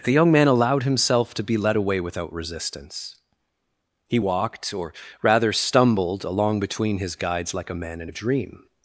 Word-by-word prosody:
The 125 - +1
young 165 +5 +6
man 150 -2 +7
allowed 130 +1 +3
himself 125 -2 +2
to 110 - -4
be 115 +2 -1
led 110 +1 +1
away 100 -2 0
without 85 -1 -7
resistance. 85 -1 -8 0.9
He 120 - +1
walked, 95 -5 -2
or - - -7 0.3
rather 110 0 +4
stumbled, 100 -9 +2
along 105 +2 0
between 105 0 -2
his 90 -4 -5
guides 85 -1 -4
like 90 -2 -7
a 90 - -7
man 85 -1 -9
in 80 - -11
a - - -12
dream. 125 +3 -4
105 Hz, 175 wpm, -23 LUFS, 90-120 Hz, 0.9 s, man